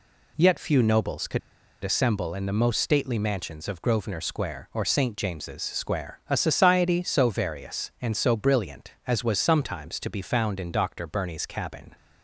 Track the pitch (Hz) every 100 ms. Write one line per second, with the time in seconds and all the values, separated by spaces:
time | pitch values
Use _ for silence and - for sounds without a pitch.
0 | _ _ _ - 175 170 - 143 113 110
1 | 87 76 - - _ _ _ _ 95 -
2 | 123 101 85 92 98 101 120 117 - 147
3 | - 117 107 98 - 78 90 92 123 110
4 | 104 85 - - 90 - - 113 98 -
5 | 127 104 98 80 - 73 - - - 85
6 | 71 - - 135 165 - 180 180 175 175
7 | 175 - 123 107 90 76 65 - - _
8 | 120 110 131 113 135 135 87 67 - _
9 | - 120 117 104 - 160 - 82 73 -
10 | 107 98 - 120 110 95 87 104 95 -
11 | 82 104 90 80 - - 87 73 80 -
12 | _ _